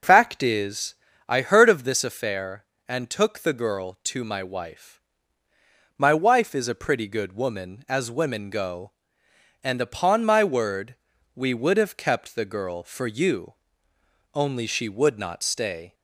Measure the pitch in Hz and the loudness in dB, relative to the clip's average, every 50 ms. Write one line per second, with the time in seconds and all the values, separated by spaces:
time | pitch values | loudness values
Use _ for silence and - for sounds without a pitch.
0 | - - 185 214 240 - - _ 139 120 110 104 101 101 104 - - - - _ | 8 10 8 8 8 4 -4 _ -2 0 0 0 -2 -4 -6 -8 -10 -10 -12 _
1 | _ _ _ _ _ - 120 131 131 - 190 214 240 247 196 143 120 127 131 - | _ _ _ _ _ -2 -2 -2 2 6 8 8 8 8 6 4 0 -2 -2 -2
2 | - 120 - - - 107 98 95 95 95 95 104 _ _ _ _ _ - 123 127 | -2 -4 -6 -6 -6 -4 -4 -4 -6 -8 -10 -14 _ _ _ _ _ -8 -6 -6
3 | 127 117 - - 208 220 - - - 170 139 117 120 110 101 98 92 92 95 _ | -6 -8 0 0 0 0 0 -4 -4 -4 -2 0 -2 -2 -2 -4 -6 -10 -12 _
4 | _ - - 131 120 110 104 98 95 92 95 92 85 85 - - - - _ _ | _ -8 -8 -6 -6 -6 -8 -8 -8 -8 -8 -8 -10 -10 -14 -20 -20 -20 _ _
5 | _ _ _ _ _ _ _ _ _ _ _ _ _ _ _ _ _ _ _ - | _ _ _ _ _ _ _ _ _ _ _ _ _ _ _ _ _ _ _ 2
6 | 139 143 151 160 175 226 247 247 220 - - 139 120 120 117 _ - - 143 120 | 4 4 4 6 6 4 4 4 2 0 -4 -4 -4 -4 -6 _ -2 -2 -2 -2
7 | 110 98 101 110 101 90 92 104 131 131 110 95 92 90 95 113 123 - 131 135 | -2 -4 -4 -6 -6 -6 -6 -4 -4 -4 -4 -6 -10 -12 -14 -18 -8 -4 -4 -4
8 | 127 113 117 143 165 143 117 107 101 98 104 107 98 92 87 87 95 - _ _ | -4 -4 -2 -2 -2 -2 -2 -6 -8 -6 -6 -4 -4 -4 -6 -10 -14 -16 _ _
9 | _ _ _ _ _ _ _ _ _ _ _ _ - 131 127 123 123 - - - | _ _ _ _ _ _ _ _ _ _ _ _ -6 -6 -4 -4 -4 -6 -4 0
10 | - 180 208 226 233 220 214 220 214 190 135 123 113 104 98 98 101 120 127 _ | 2 2 2 2 2 2 4 4 2 2 0 0 0 -2 -4 -6 -8 -10 -16 _
11 | _ _ _ _ _ _ _ 127 131 131 123 113 123 165 196 220 214 185 - - | _ _ _ _ _ _ _ -4 -2 -2 -2 0 2 2 4 4 2 0 -4 -4
12 | - 156 123 - - - - 117 107 101 107 104 95 90 87 87 87 - - - | 0 0 0 0 -2 -10 -8 -8 -6 -6 -6 -6 -6 -6 -8 -10 -12 -14 -10 -8
13 | 131 117 104 120 175 190 135 92 85 - _ _ _ _ _ _ _ _ _ _ | -8 -6 -4 -2 0 0 0 -2 -6 -14 _ _ _ _ _ _ _ _ _ _
14 | _ _ _ _ _ _ _ 147 147 143 135 120 117 107 - - 120 107 95 110 | _ _ _ _ _ _ _ -2 -2 -2 -2 -4 -6 -4 -4 -4 -6 -6 -2 2
15 | 143 151 120 104 101 87 87 - - - - - 117 104 90 82 85 98 _ _ | 2 2 2 0 -8 -8 -8 -6 -6 -6 -4 -4 -4 -4 -4 -6 -12 -18 _ _